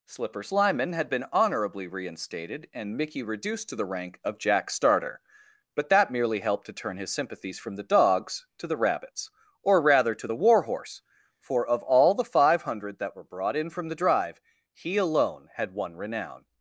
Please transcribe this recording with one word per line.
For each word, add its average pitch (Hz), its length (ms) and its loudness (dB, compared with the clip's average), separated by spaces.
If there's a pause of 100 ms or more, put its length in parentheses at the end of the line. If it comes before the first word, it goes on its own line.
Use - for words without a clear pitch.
Slipper 107 360 -6
Slyman 185 520 0
had 165 160 -4
been 131 220 -4
honorably 107 560 0
reinstated 90 880 -10
and 110 240 -8
Mickey 151 240 -6
reduced 117 480 -8
to - 60 -10
the 107 100 -4
rank 90 380 -8
of 104 140 -4
Jack 101 320 2
starter, 95 520 2 (540)
but 147 140 -4
that 190 220 4
merely 117 280 0
helped 104 280 -2
to 104 60 -14
turn 95 240 -8
his 95 160 -8
sympathies 98 460 -8
from 101 160 -8
the 98 80 -8
Dogs 101 640 2 (100)
to 170 100 -10
the 156 100 -4
Rabbits, - 520 -2 (320)
or 190 200 4
rather 131 340 4
to - 120 -10
the 113 120 -4
Warhorse, 160 640 2 (380)
for 123 280 -2
of 120 160 0
all 139 320 6
the 165 100 -2
five 160 380 4
hundred 104 360 -8
that 98 160 -6
were 90 80 -16
brought 95 340 -4
in 156 120 -4
from 160 200 -8
the 156 60 -6
drive 123 460 0 (320)
he 185 240 -6
alone 120 560 0
had 104 200 -6
won 92 220 -4
renown. 90 520 -8 (140)